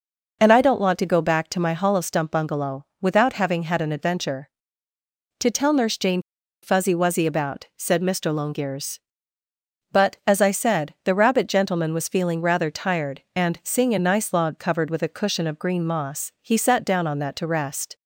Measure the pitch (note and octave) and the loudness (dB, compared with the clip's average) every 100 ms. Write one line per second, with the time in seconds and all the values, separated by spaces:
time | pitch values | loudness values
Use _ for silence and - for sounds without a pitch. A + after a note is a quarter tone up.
0 | _ _ _ _ G#3+ A#3 C4+ B3 G3 F3+ | _ _ _ _ 6 8 6 2 0 0
1 | F3 F3 D#3+ D#3+ - F3+ E3+ E3 G3 G3+ | 2 2 2 0 -2 -2 -2 0 0 0
2 | E3 F3 D#3 D#3+ D#3 D3 C#3 C3+ _ _ | 0 -2 0 -2 -2 -4 -4 -8 _ _
3 | F#3 G3+ B3+ - F#3 E3+ E3 E3+ D#3 D3+ | 2 2 2 0 -2 -2 -2 -2 -2 -2
4 | E3+ F3+ - C3+ C3+ _ _ _ _ _ | -2 -2 -4 -6 -12 _ _ _ _ _
5 | _ _ _ _ A#3+ - C#4+ D4 A3+ - | _ _ _ _ -2 2 2 2 0 0
6 | F#3+ F3+ - _ _ _ - F#3+ F#3+ E3+ | 0 -2 -4 _ _ _ 0 0 2 2
7 | F3 F3 D#3+ D3+ C#3+ - - _ - F3 | 2 2 0 0 -4 -8 -16 _ 0 0
8 | F3+ F#3+ E3 D3+ D3 D3 C#3 C#3 - - | 0 -2 -2 -2 -4 -6 -6 -6 -10 -12
9 | _ _ _ _ _ _ _ _ _ G3 | _ _ _ _ _ _ _ _ _ 2
10 | G3 - - G3+ G3+ G3 A#3 F#3 D3 _ | 2 0 0 2 2 2 0 0 -2 _
11 | - F#3 A3 B3+ F3 G3 G3 E3+ D#3+ D#3+ | -2 4 4 4 2 0 2 0 -2 -2
12 | - F#3+ F3 E3 E3+ F3 D#3+ - F#3+ F3 | -2 -2 0 0 0 0 -2 -4 -2 -2
13 | C#3+ C3+ _ F#3 F3 E3+ - - B3+ G3+ | -4 -8 _ -2 -2 -2 -4 0 2 2
14 | F3+ G#3 - F3 D#3+ D3+ - E3 D#3 D#3+ | 2 0 0 0 0 -2 -4 -2 -2 -2
15 | D#3+ - G3+ - D#3+ D#3 F3+ F3+ E3 E3 | -4 -4 -4 -2 -4 -4 -4 -2 -2 -4
16 | C#3 D3 - _ - A3+ - B3 - F#3 | -6 -8 -12 _ -2 0 2 0 0 0
17 | E3 C#3+ C#3+ - D#3+ E3 C#3 - - - | 0 -2 -6 -6 -4 -2 -4 -8 -12 -14